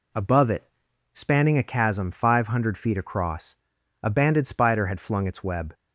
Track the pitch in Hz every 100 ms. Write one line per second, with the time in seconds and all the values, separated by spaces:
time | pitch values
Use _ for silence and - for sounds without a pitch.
0 | _ 110 98 131 127 92 _ _ _ _
1 | _ - - 143 151 147 - 127 110 101
2 | 90 - 117 120 107 120 113 95 113 95
3 | - 101 87 80 - - _ _ _ _
4 | 110 104 147 151 139 - 117 110 98 95
5 | - 104 95 - 95 87 78 - _